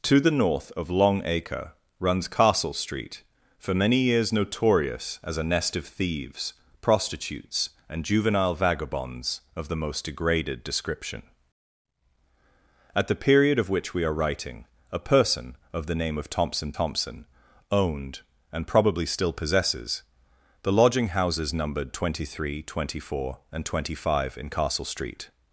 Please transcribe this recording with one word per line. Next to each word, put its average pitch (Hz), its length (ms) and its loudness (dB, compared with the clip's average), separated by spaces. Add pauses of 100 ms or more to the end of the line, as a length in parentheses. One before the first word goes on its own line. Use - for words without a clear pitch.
To 139 160 6
the 156 120 4
north 95 400 2
of 82 180 -6
Long 98 360 6
Acre 82 480 -4 (260)
runs 92 280 0
Castle 101 460 4
Street, - 480 -10 (380)
for 95 160 -2
many 104 220 4
years 117 360 2
notorious 98 920 2
as 80 140 -4
a 80 60 -2
nest 82 320 0
of 82 100 -4
thieves, 78 680 -6 (280)
prostitutes, - 880 0 (180)
and 80 160 -6
juvenile 101 520 2
vagabonds 69 840 -2 (140)
of 80 120 -8
the 80 80 -2
most 76 300 -4
degraded 78 580 0
description. - 580 -6 (1700)
At 98 140 2
the 104 60 2
period 139 440 6
of 92 100 0
which 95 240 0
we 87 100 0
are 78 100 2
writing, 71 520 -4 (260)
a 90 60 -6
person, 87 580 2 (160)
of 82 140 -6
the 82 100 -4
name 80 220 -2
of 73 140 -8
Thompson 78 420 -2
Thompson, - 560 -4 (420)
owned, 76 520 0 (320)
and 82 160 -6
probably 101 360 4
still 85 280 -2
possesses, 78 680 -2 (600)
the 95 100 0
lodging 117 360 6
houses 82 440 -2
numbered 73 400 -4
twenty 80 360 -4
three, 73 360 -6
twenty - 420 -6
four, 65 340 -6 (120)
and 80 140 -6
twenty 78 440 -4
five 69 300 0
in 76 100 -10
Castle 73 360 -2
Street. - 440 -8 (240)